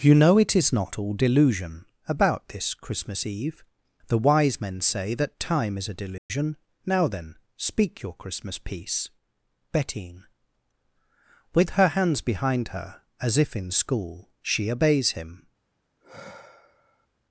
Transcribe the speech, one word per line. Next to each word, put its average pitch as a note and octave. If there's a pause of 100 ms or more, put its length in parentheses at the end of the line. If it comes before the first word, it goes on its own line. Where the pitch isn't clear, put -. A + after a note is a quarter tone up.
You D3
know E3
it G#3+
is E3+
not G#2
all G2+
delusion G2+ (220)
About E3+
this -
Christmas -
Eve. G#2+ (420)
The A#2
wise C#3+
men F#2+
say G2+
That C#3
Time A#2
is F#2+
a F2+
delusion. B2 (300)
Now F#3
then, E2 (220)
speak -
Your F2+
Christmas -
piece. - (640)
Bettine F#2+ (1300)
{with -
her F#3+
hands F3
behind B2
her, F2+ (180)
as A#2+
if C#3+
in F#2+
school, F#2 (140)
she G#2
obeys C#3
him). E2 (1800)